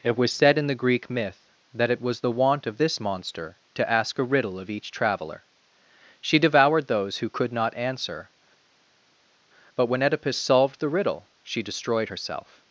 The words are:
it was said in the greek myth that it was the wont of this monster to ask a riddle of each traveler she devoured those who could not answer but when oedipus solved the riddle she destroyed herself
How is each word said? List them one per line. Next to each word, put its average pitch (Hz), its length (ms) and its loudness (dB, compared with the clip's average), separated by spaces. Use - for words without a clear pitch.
it 117 140 0
was 123 160 2
said 143 240 6
in 147 80 0
the 139 100 -2
greek 123 360 0
myth 110 320 -4
that 117 180 2
it 117 100 0
was 120 200 -2
the 123 100 0
wont 131 340 2
of 107 140 -6
this 156 240 0
monster 90 560 -8
to 117 160 0
ask 113 260 0
a 139 60 -2
riddle 120 340 0
of 92 120 -10
each 107 220 -8
traveler 95 520 -4
she - 180 2
devoured 147 480 6
those 101 300 -2
who 117 120 -4
could 120 220 -2
not 113 240 -2
answer 120 560 -8
but 127 120 2
when 127 160 0
oedipus 143 340 0
solved 135 420 2
the 156 100 -2
riddle 139 380 -2
she - 180 -8
destroyed 110 480 -4
herself - 540 -12